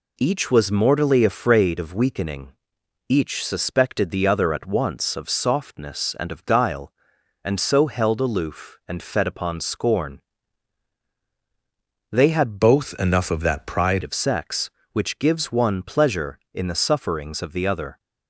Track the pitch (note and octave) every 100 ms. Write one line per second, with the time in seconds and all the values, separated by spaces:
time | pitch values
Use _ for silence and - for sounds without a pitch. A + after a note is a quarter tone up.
0 | _ _ C#3+ G3 - A#2+ G2+ G2+ A2+ C#3+
1 | D3 C3 G#2+ - A#2+ A2+ F#2 E2 D#2+ F#2
2 | C3 - D#2+ C#2 C#2 _ _ _ _ _
3 | _ C#3 - - - F#2 - - B2+ -
4 | F#2 F#2+ F#2+ G2 F2 D2+ F#2 G#2 B2+ B1
5 | - - D2+ - B2+ C#3+ - - D2 D2
6 | - - E2+ D#2+ - A#2 A2+ C#2+ C#2 _
7 | _ _ _ _ - G2 - C#3 D3+ A#2+
8 | A2+ A2+ C3 G2+ D#2+ - - - - F2
9 | - - F#2 - F2+ E2 - - A#2+ G2+
10 | D2 C#2 _ _ _ _ _ _ _ _
11 | _ _ _ _ _ _ _ _ _ _
12 | _ A2 D3 D#3+ B2+ G2 A2+ C#3 C#3 -
13 | F2+ F#2 F2+ E2 E2 D2+ - - F2+ F#2+
14 | - - C#3+ G2+ - - - _ _ A2
15 | G2 - D3 E3 - A#2 A#2 F#2+ - -
16 | D3+ F2+ C#2+ - _ - F2+ E2+ - D3+
17 | - D#2+ D2 D#2 E2+ F2+ F#2 F2 C#2+ -
18 | _ _